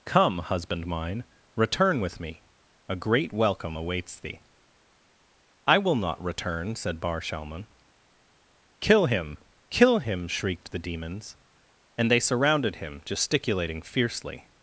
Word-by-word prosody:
Come, 90 Hz, -, +4 dB
husband 85 Hz, 0 st, -4 dB
mine, 85 Hz, +6 st, -5 dB, 0.3 s
return 135 Hz, -, +3 dB
with 90 Hz, -2 st, -5 dB
me; 80 Hz, -1 st, -11 dB, 0.5 s
a 95 Hz, -, -2 dB
great 115 Hz, -, +1 dB
welcome 100 Hz, -7 st, 0 dB
awaits 90 Hz, +2 st, -5 dB
thee." -, -, -11 dB, 1.3 s
"I 195 Hz, -, +8 dB
will 185 Hz, -4 st, +2 dB
not 90 Hz, -7 st, -3 dB
return," 90 Hz, +3 st, -4 dB
said 85 Hz, -7 st, -5 dB
Bar 80 Hz, -1 st, -3 dB
Shalmon. 80 Hz, +4 st, -8 dB, 1.1 s
"Kill 210 Hz, -3 st, +7 dB
him, 85 Hz, -, -1 dB, 0.3 s
kill 245 Hz, -2 st, +7 dB
him," 95 Hz, -, -4 dB
shrieked 90 Hz, 0 st, -4 dB
the 90 Hz, -, -5 dB
demons, 85 Hz, +4 st, -9 dB, 0.6 s
and 115 Hz, 0 st, +2 dB
they 120 Hz, -, +8 dB
surrounded 125 Hz, -, +3 dB
him, 75 Hz, -3 st, -10 dB
gesticulating 80 Hz, -3 st, 0 dB
fiercely. 120 Hz, +9 st, -3 dB
90 Hz, 125 wpm, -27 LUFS, 85-115 Hz, 1.3 s, I